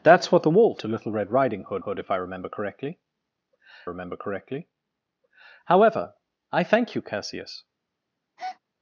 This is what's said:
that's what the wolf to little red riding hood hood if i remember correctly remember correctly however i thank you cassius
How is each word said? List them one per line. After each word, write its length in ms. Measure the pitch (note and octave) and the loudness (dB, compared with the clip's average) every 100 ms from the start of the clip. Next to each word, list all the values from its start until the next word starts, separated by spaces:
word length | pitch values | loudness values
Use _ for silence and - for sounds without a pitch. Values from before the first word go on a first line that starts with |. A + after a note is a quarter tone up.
that's 280 | D3+ F3 - | 8 6 6
what 100 | F3 | 2
the 80 | D#3 | 4
wolf 320 | F3 A3 G#2+ | 4 4 2
to 100 | A2 | -6
little 240 | A2 A#2+ | -6 -4
red 180 | G#2+ G2 | -6 -2
riding 340 | B2 C3 G2+ | 0 0 -4
hood 180 | - G2 | -8 -8
hood 180 | G#2 F#2+ | -6 -8
if 140 | F2+ | -6
i 60 | G2 | -6
remember 320 | F2+ F#2 F2+ | -6 -10 -12
correctly 500 | - G#2 - C#3 - _ _ _ _ _ _ _ - | -8 -10 -8 -12 -12 _ _ _ _ _ _ _ -18
remember 340 | - F2+ F2+ F2 | -14 -12 -12 -10
correctly 520 | - G2 _ C3+ - _ _ _ _ _ _ _ - - | -8 -10 _ -12 -12 _ _ _ _ _ _ _ -20 -20
however 500 | - F3+ A3 - F2 _ _ _ _ | 2 6 6 2 -8 _ _ _ _
i 100 | D3 | -4
thank 320 | F3+ A3 A3+ | 2 0 0
you 80 | A#2 | -6
cassius 640 | - G#2 - F2+ F2 - _ _ _ _ _ _ _ _ F5+ F#5 _ _ | -6 -8 -8 -14 -14 -18 _ _ _ _ _ _ _ _ -14 -14 _ _